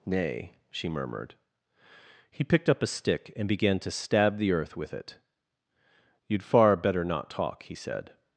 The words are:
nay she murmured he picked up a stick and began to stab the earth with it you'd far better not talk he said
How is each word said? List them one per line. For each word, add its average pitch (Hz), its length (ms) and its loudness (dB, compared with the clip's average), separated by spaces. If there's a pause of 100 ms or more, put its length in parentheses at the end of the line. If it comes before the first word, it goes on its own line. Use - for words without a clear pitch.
nay 90 480 -4 (160)
she - 200 -8
murmured 62 460 -8 (960)
he - 120 -8
picked - 260 2
up - 140 2
a 110 40 0
stick - 480 -2
and 104 140 -4
began 98 320 2
to 95 100 -8
stab 104 460 2
the 104 140 0
earth 80 260 -4
with 78 160 -10
it - 240 -14 (1080)
you'd 104 160 -2
far 107 340 6
better 90 260 0
not 85 280 -4
talk - 340 -6
he 80 120 -14
said 50 360 -10 (240)